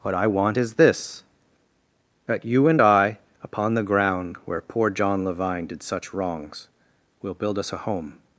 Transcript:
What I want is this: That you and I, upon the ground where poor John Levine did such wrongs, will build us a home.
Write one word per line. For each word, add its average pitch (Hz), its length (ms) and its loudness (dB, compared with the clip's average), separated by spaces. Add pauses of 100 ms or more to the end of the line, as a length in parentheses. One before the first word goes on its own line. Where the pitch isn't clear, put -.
What 95 140 -2
I 92 100 0
want 101 320 2
is 120 180 -2
this: - 500 2 (1040)
That 117 180 -4
you 127 220 4
and 160 140 6
I, 104 380 6 (260)
upon 110 320 -2
the 113 80 0
ground 95 520 0 (100)
where 85 160 -6
poor 113 280 -2
John 98 340 0
Levine 90 440 -4
did 82 160 -12
such - 300 -8
wrongs, 82 540 -8 (540)
will 95 120 -8
build 104 240 -4
us 98 140 -6
a 92 60 -8
home. 85 380 -8 (240)